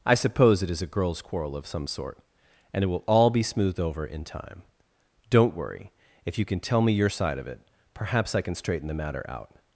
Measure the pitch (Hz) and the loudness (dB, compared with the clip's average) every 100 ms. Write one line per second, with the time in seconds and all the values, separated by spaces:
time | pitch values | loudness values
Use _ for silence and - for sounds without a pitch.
0 | - 123 127 - 123 95 90 85 87 101 | 2 2 2 6 6 6 2 -4 -4 -2
1 | 90 82 - 90 73 71 - 82 71 - | -2 -2 -8 -6 -4 -6 -8 -8 -6 -8
2 | 67 - _ _ _ _ _ 98 98 87 | -10 -12 _ _ _ _ _ -2 -2 -2
3 | - 110 117 117 110 - 98 90 85 76 | 2 6 6 4 0 0 0 0 -4 -4
4 | 71 78 76 - - - - _ _ _ | -8 -8 -10 -12 -14 -18 -20 _ _ _
5 | _ _ _ 120 117 82 58 50 - _ | _ _ _ 4 4 0 -8 -10 -16 _
6 | _ _ - 98 101 92 - 117 113 104 | _ _ -8 -4 -2 -2 0 2 4 4
7 | 101 - 90 67 64 60 _ _ _ - | 2 0 -2 -2 -8 -12 _ _ _ -8
8 | 107 120 107 104 90 87 - 82 76 78 | -2 -2 0 -2 -2 -4 -4 -4 -4 -4
9 | 76 67 - 62 52 _ _ | -4 -6 -8 -10 -12 _ _